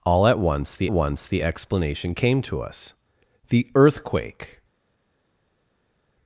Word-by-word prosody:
All 90 Hz, +3 st, +4 dB
at 125 Hz, +2 st, +5 dB
once 70 Hz, -5 st, -1 dB
the -, -, -2 dB
once 70 Hz, -1 st, -1 dB
the -, -, -2 dB
explanation 85 Hz, -1 st, -3 dB
came 130 Hz, +7 st, +2 dB
to 125 Hz, -, -6 dB
us -, -, -7 dB, 0.5 s
"the 120 Hz, +1 st, +1 dB
earthquake"! 140 Hz, +1 st, +2 dB
95 Hz, 115 wpm, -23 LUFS, 80-125 Hz, 0.5 s, at